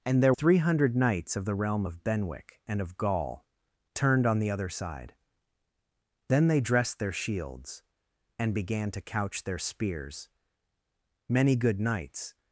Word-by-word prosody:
And 130 +1 +4
there 130 -1 +8
three 165 +8 +6
hundred 155 -7 +3
knights 110 -11 +1
of 100 - -4
the 105 -1 -1
realm 105 0 -1
of 85 -2 -8
Benwick 105 -6 -4
and 105 -1 -3
of 90 -1 -8
Gaul 95 -6 -2 0.5
turned 130 -2 +4
on 110 -2 +3
the 105 -1 0
other 100 -2 -3
side. 85 - -9 1.1
Then 145 +5 +5
they 155 -3 +4
dressed 120 0 +1
their 100 -4 -3
shields, 70 - -6 0.6
and 115 -2 -1
began 105 +1 -3
to 100 - -8
couch 100 -2 -4
their 95 -2 -5
spears 75 -9 -5 1.0
many 130 +2 +5
good 120 -4 +1
knights. 110 -4 -4
105 Hz, 155 wpm, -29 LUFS, 95-125 Hz, 1.1 s, there